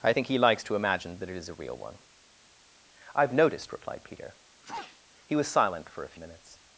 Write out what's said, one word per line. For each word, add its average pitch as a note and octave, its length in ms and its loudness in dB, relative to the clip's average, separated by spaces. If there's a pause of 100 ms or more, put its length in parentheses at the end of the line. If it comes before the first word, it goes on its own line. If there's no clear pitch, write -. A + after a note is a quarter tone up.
I A#2 100 6
think A#2+ 180 2
he C3+ 100 2
likes A#2 260 6
to G#2+ 120 -2
imagine F#2 420 -2
that F#2 120 -8
it F#2 60 -8
is E2+ 120 -10
a E2 100 -12
real B1+ 180 -8
one." G#1+ 220 -14 (1160)
"I've C#3 160 2
noticed," C3 400 2
replied - 320 -10
Peter. - 320 -16 (880)
He D3+ 100 0
was D3 100 2
silent F#2+ 440 0
for D2 160 -10
a - 120 -18
minutes. E2 420 -18 (180)